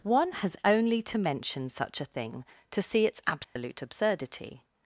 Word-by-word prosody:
One 270 - +4
has 195 - -2
only 225 +2 +5
to 220 +1 -1
mention 135 -6 -1
such 125 - -3
a - - -4
thing 125 -2 -8 0.3
to 205 - +1
see 220 +3 +4
its - - -1
absolute 125 -5 -3
absurdity. 160 - -2
195 Hz, 160 wpm, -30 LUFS, 130-220 Hz, 0.3 s, only